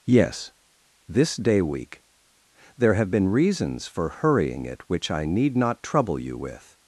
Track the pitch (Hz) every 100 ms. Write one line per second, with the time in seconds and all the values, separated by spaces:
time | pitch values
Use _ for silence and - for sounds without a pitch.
0 | - 120 90 - - _ _ _ _ _
1 | - 90 160 - 113 101 80 69 60 -
2 | _ _ _ _ _ _ - - 117 101
3 | 101 104 95 117 180 185 82 62 - -
4 | 80 - 156 135 69 64 62 64 - 87
5 | - 80 78 98 143 123 120 117 - 156
6 | 117 69 64 62 65 58 - _